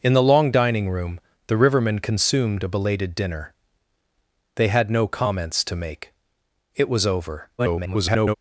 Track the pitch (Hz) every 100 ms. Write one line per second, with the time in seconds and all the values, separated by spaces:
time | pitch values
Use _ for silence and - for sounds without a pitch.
0 | 127 131 131 143 147 123 120 110 98 92
1 | 87 87 _ _ - 110 135 135 113 107
2 | - 107 - 139 117 101 95 101 101 101
3 | 95 85 95 80 76 _ _ _ _ _
4 | _ _ _ _ _ - 110 120 107 113
5 | 110 - 123 95 82 - - 87 82 76
6 | - _ _ _ _ _ _ - 143 117
7 | 98 92 82 76 - - 120 85 87 101
8 | 87 110 107 110